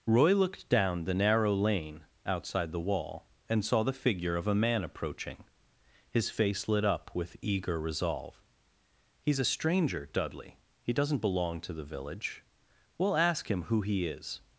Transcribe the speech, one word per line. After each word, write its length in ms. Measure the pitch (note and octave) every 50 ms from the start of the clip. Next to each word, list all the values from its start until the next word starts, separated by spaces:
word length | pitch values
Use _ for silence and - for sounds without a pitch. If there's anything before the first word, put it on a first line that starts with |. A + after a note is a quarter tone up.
| _
Roy 280 | A2+ A2 A#2 C#3+ F3 G3+
looked 340 | G3+ F#3+ F#3 F#3 - -
down 360 | _ B2 A2 G2 F#2+ F2+ F2 E2
the 100 | F2+ F2+
narrow 400 | F#2+ G2+ G#2+ A2 A2+ A2 G#2 G2+
lane 520 | G2 G2+ A2 G#2+ F2+ D#2 D#2 D2+ E2+ E2 _ _ _ _
outside 460 | G2+ F#2+ F2+ - - - F#2+ E2+ D#2+
the 80 | D#2+ E2+
wall, 480 | E2+ F#2+ G2+ F2 D2+ E2 E2+ E2 - _ _ _ _
and 160 | _ A#2 A2 G2+
saw 200 | - B2+ A2 A2
the 100 | B2+ B2+
figure 420 | - - B2 G#2 F2+ E2+ F2 E2+
of 120 | F2 E2+
a 80 | G#2 G#2
man 280 | G2+ A2 A#2 A#2+ G#2+ F2+
approaching. 600 | E2 - - - D2+ D2 - - - - - - _ _ _ _ _ _ _ _ _ _ - _ _
His 200 | - A#2+ G#2+ -
face 380 | - - G#2+ G2+ G2+ - -
lit 160 | - G#2+ G#2 G#2
up 300 | G#2 F2 D#2 - - -
with 240 | F2+ E2+ - - -
eager 380 | - A2 G2+ F#2+ F#2 - E2+ E2
resolve. 640 | D#2 D#2+ D#2 - F2+ E2+ D#2 C2 C#2+ D#2 - - _ _ _ _ _ _ _ _ _ _ _ _ _ _ _ _
"He's 180 | _ D3+ C#3+ C3
a 60 | B2+
stranger, 640 | - - - - D#3+ F3 F#3+ E3+ B2 F2+ D2+ C#2+
Dudley; 520 | C#2+ - F#2+ E2 D2 D2 C#2 A#1 - - _ _ _ _ _
he 100 | _ -
doesn't 260 | A#2 C#3 D3 D3 D3+ A2+
belong 420 | G#2+ G2+ F2+ F2+ F2 E2+ E2+ E2
to 120 | - - E2+
the 100 | D#2 D2+
village; 600 | D2 D#2 C#2 C2+ C#2+ E2 G#2+ - - - - _ _ _ _ _ _ _ _ _ _ _ -
we'll 180 | F3 G3+ F3
ask 340 | D3+ E3+ F3 E3 - - -
him 140 | G2+ F2+ E2
who 180 | - A2+ A2
he 240 | F#2+ G#2 G#2 F#2+ F2
is." 340 | D#2+ C#2+ - - - - - - _ _